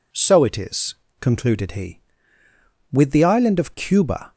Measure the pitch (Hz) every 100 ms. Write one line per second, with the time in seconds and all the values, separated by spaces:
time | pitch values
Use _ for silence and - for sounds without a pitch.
0 | _ - - 190 120 - 92 - - -
1 | _ _ 127 120 123 104 98 104 90 -
2 | _ _ _ _ _ _ _ _ _ 127
3 | 143 147 170 226 233 185 147 - - 196
4 | 156 - -